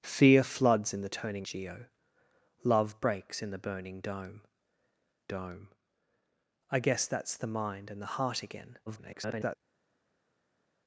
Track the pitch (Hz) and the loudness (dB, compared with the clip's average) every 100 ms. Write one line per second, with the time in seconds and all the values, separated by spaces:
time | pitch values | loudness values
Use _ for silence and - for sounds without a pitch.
0 | - - 135 135 127 - 127 110 104 101 | -10 8 10 10 6 2 4 4 2 -6
1 | 98 - 113 101 95 98 92 95 120 _ | -6 -6 -6 -6 -8 -10 -10 -12 -18 _
2 | _ _ _ _ _ _ 120 110 107 104 | _ _ _ _ _ _ 4 4 4 0
3 | 127 98 - - 107 95 104 95 92 95 | -2 -2 -6 -8 -8 -6 -6 -8 -8 -8
4 | 101 98 95 107 _ _ _ _ _ _ | -8 -8 -10 -14 _ _ _ _ _ _
5 | _ _ - 95 92 90 98 _ _ _ | _ _ -10 -8 -8 -12 -18 _ _ _
6 | _ _ _ _ _ _ _ 135 127 120 | _ _ _ _ _ _ _ 0 2 0
7 | - 123 - - 117 110 107 98 98 101 | -2 -4 -6 -8 -4 -2 -4 -6 -12 -10
8 | 101 - 131 113 104 104 - 123 - 107 | -8 -4 -2 -4 -8 -14 -16 -14 -14 -12
9 | - - 107 110 107 - _ _ _ _ | -16 -8 -6 -4 -4 -6 _ _ _ _
10 | _ _ _ _ _ _ _ _ | _ _ _ _ _ _ _ _